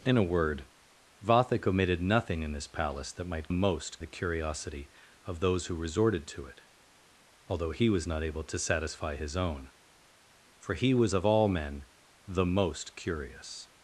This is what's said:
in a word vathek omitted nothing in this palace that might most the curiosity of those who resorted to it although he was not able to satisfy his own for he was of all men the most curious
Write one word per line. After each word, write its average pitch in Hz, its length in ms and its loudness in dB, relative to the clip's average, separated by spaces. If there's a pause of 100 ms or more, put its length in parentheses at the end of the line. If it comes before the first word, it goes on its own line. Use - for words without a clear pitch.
in 127 140 6
a 110 60 6
word 80 420 2 (580)
vathek 113 440 4
omitted 92 340 2
nothing 92 400 2
in 76 120 -4
this 73 140 -8
palace 71 440 -6
that 90 160 -8
might 80 240 -6
most 90 500 -2
the 80 80 -10
curiosity 78 840 -6 (380)
of 87 140 -8
those 92 260 2
who 90 80 -6
resorted 82 540 0
to 69 180 -12
it - 160 -20 (840)
although 82 240 -2
he 117 180 2
was 87 160 2
not 80 180 -2
able 78 200 -6
to - 140 -6
satisfy 80 580 -2
his 73 200 -6
own 80 340 -2 (880)
for - 160 -6
he 127 200 2
was 117 180 4
of 95 140 2
all 107 220 6
men 73 360 -2 (420)
the 92 200 2
most 90 500 0
curious - 720 -8 (160)